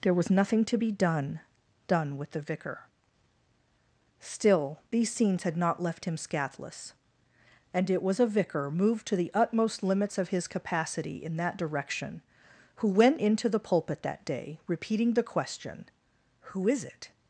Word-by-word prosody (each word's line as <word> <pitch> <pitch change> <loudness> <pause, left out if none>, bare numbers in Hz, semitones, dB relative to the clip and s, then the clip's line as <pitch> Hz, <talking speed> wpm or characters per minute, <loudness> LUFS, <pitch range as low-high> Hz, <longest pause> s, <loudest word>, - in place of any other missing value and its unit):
There 190 -6 +4
was 175 +2 +2
nothing 200 +4 +4
to 240 - +1
be 225 -1 0
done 160 -6 0 0.4
done 160 -6 +1
with 145 +2 -9
the 160 - -5
vicar. 155 +1 -7 1.4
Still 155 - +2
these 230 -1 +2
scenes 205 -7 +1
had 175 -2 -2
not 170 0 +1
left 170 +1 -4
him 170 -3 -2
scathless, 145 -4 -6 0.8
and 185 +1 +1
it 185 -1 +2
was 190 +4 0
a 245 - +7
vicar 175 -10 -1
moved 215 +7 +1
to 205 - +1
the 175 -2 -1
utmost 225 -1 +2
limits 195 +1 +1
of 185 -2 -1
his 180 -3 -1
capacity 165 -3 -4
in 160 0 -6
that 175 +1 -2
direction 150 -4 -4 0.5
who 220 - 0
went 230 +10 +7
into 220 +1 +2
the 220 0 +1
pulpit 175 -6 -1
that - - -6
day 150 +2 -6
repeating 220 +7 0
the 235 0 +3
question 230 - -6 0.7
"Who 190 +1 -2
is 265 +3 +2
it?" - - -15
190 Hz, 165 wpm, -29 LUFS, 165-220 Hz, 1.4 s, a